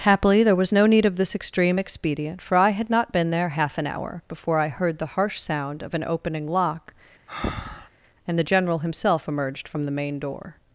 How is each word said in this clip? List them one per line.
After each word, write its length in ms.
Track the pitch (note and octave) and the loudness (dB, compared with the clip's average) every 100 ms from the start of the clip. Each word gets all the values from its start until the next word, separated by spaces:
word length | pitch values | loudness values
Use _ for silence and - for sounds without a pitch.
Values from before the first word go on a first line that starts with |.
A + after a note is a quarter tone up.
Happily 400 | G#3 G3 G3+ G#3 | 4 4 4 6
there 140 | A3+ | 6
was 180 | F#3 F#3 | 4 4
no 140 | G3+ | 4
need 200 | G#3+ A3 | 6 6
of 120 | G#3+ F3+ | 4 0
this 180 | F#3+ | -2
extreme 420 | F#3+ - - F3+ | -2 -4 0 2
expedient, 640 | F3+ F#3+ - D#3+ D3 D3+ F3+ | 2 -4 -4 -4 -2 -6 -10
for 160 | - | 0
I 140 | F3+ G3+ | 4 4
had 220 | G3+ A3+ | 2 0
not 200 | A3+ - | 0 2
been 200 | F3+ E3 | 0 0
there 180 | E3 F3 | 0 -2
half 300 | D3 D3 - | 0 -2 -2
an 80 | D3 | -4
hour 340 | - - F3 _ | -6 -8 -10 _
before 320 | D#3+ - D#3+ | -8 -2 0
I 80 | D3+ | 0
heard 320 | - F3 D#3 | 0 -2 -2
the 160 | D#3+ | -4
harsh 260 | - G#3 - | -2 -2 -2
sound 440 | - D3+ C#3+ D3+ | -4 -4 -4 -8
of 120 | - | -6
an 80 | D#3+ | -6
opening 460 | - E3 E3 D#3 D3+ | -2 -4 -4 -6 -2
lock, 460 | F3+ F3 D#3+ - _ - _ - - - - - - - _ _ _ - | 0 0 -2 -12 _ -20 _ -16 -6 -6 -6 -12 -16 -20 _ _ _ -4
and 120 | E3+ | -2
the 40 | |
general 360 | D#3+ F#3+ F3+ E3 | 2 2 2 -2
himself 500 | E3+ D#3+ G#3+ E3 - | -2 0 0 0 0
emerged 400 | D3 C3+ C3+ - | -4 -4 -6 -8
from 160 | D3+ | -6
the 60 | C#3+ | -4
main 280 | C#3+ C#3+ C#3+ | -4 -4 -6
door. 380 | C#3 C3+ F3+ - _ | -8 -8 -12 -18 _